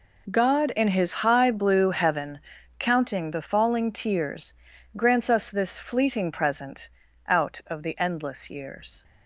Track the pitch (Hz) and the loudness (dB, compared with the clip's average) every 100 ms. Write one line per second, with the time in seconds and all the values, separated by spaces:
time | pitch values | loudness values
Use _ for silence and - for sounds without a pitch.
0 | _ _ - 208 247 285 302 - 220 185 | _ _ -2 2 4 2 0 0 0 2
1 | 175 - 220 240 254 214 202 190 190 165 | 0 2 4 4 4 2 2 4 4 2
2 | 170 151 143 147 - - - _ - 247 | 2 0 -8 -12 -18 -20 -20 _ 0 2
3 | 247 190 160 160 - 208 233 233 226 214 | 2 -2 -4 -6 0 2 2 0 -2 -2
4 | 226 185 147 - - - - - - 208 | -2 -2 -2 -4 -6 -6 -20 -20 -18 0
5 | 233 247 240 226 - 202 190 - - 240 | 2 2 2 2 2 0 0 -2 -2 0
6 | 269 233 175 - 151 139 139 - - _ | 0 0 -4 0 -2 -2 -8 -10 -12 _
7 | _ _ - 180 147 - - 156 160 - | _ _ 0 0 0 -6 -10 -8 -8 -4
8 | 180 165 147 135 - 143 135 - - - | -4 -2 -6 -8 -10 -12 -12 -12 -8 -8
9 | _ _ | _ _